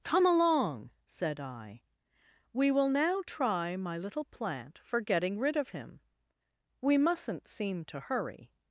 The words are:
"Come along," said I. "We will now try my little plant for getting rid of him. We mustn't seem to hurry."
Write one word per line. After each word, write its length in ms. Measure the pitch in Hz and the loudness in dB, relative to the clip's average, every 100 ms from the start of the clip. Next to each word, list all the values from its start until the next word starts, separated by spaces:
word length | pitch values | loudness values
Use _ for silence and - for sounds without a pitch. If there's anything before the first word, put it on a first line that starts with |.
"Come 220 | - 359 | 2 4
along," 640 | 359 339 339 311 196 120 117 _ | 6 6 6 4 2 -2 -10 _
said 340 | - - 160 143 | -20 -4 -4 -2
I. 440 | 139 120 107 110 _ _ _ _ _ _ _ | -6 -8 -12 -14 _ _ _ _ _ _ _
"We 180 | 247 277 | 0 2
will 180 | 277 269 | 4 4
now 320 | 277 320 381 | 2 2 0
try 500 | - - 247 180 170 185 | -4 -2 0 0 -2 -4
my 200 | 190 170 | -4 -6
little 280 | 196 - | -6 -6
plant 540 | - - 214 135 123 - | -8 -6 -6 -4 -10 -18
for 180 | - 240 | -4 -4
getting 380 | 214 175 180 202 | 2 2 2 0
rid 160 | 277 | 0
of 140 | 302 269 | 0 -4
him. 320 | 151 117 120 _ _ _ _ _ _ _ _ | -8 -12 -16 _ _ _ _ _ _ _ _
We 160 | 269 285 | 2 4
mustn't 500 | 302 339 - 175 - | 4 0 -4 -8 -8
seem 380 | - 202 180 | -6 -4 -4
to 140 | 160 139 | -6 -12
hurry." 520 | - 254 139 - - _ _ | -4 -4 -4 -8 -20 _ _